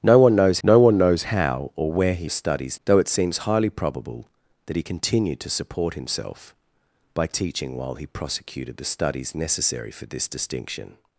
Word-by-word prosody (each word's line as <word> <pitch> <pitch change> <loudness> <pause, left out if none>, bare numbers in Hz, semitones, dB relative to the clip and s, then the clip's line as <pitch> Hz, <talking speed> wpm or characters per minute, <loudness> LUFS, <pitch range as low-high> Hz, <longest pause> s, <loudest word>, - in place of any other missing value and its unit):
No 115 +2 +9
one 125 -4 +8
knows 95 -3 +4
no 110 +2 +8
one 115 -4 +8
knows 90 -2 +3
how 70 - -2
or 80 0 -2
where 90 0 +1
he 85 -4 -8
studies, 65 -1 -3
though 100 -1 +6
it - - +1
seems 90 -2 0
highly 110 0 +1
probable - - -7 0.4
that 80 - -6
he 85 - -2
continued 95 +5 -2
to - - -9
support 85 -1 -3
himself 65 - -7 0.6
by - - 0
teaching 65 -1 -4
while 65 0 -7
he 75 +2 -12
prosecuted 65 - -8
the - - -13
studies 65 -1 -3
necessary - - -1
for - - -14
this - - -4
distinction. 65 -1 -7
90 Hz, 175 wpm, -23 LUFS, 70-105 Hz, 0.6 s, No